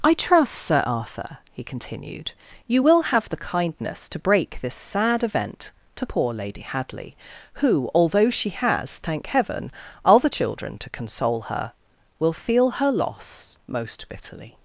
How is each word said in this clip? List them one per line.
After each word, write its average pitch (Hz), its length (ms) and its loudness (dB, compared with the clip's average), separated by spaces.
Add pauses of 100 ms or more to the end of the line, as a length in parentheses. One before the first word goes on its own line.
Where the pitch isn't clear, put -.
I 320 120 6
trust, - 400 4
Sir - 320 2
Arthur," 120 500 -6 (140)
he 127 120 -12
continued, - 680 -8 (340)
"you 247 160 2
will 320 220 6 (100)
have 226 160 0
the - 160 -6
kindness - 640 -4
to - 200 -4
break - 340 2
this 123 140 -4
sad 233 480 0
event - 480 -4 (240)
to 247 100 -2
poor 123 320 0
Lady 101 260 -6
Hadley, - 540 -8 (380)
who, 180 420 2
although 202 340 6
she 214 200 -2
has, - 480 -4
thank - 280 -6
heaven, - 460 -2 (340)
other 208 240 8
children 107 520 -4
to - 100 -10
console 117 520 -2
her, 110 300 -6 (480)
will 160 140 2
feel 240 380 2
her 277 200 2
loss - 640 -4 (100)
most - 440 -4
bitterly." 92 440 -14 (100)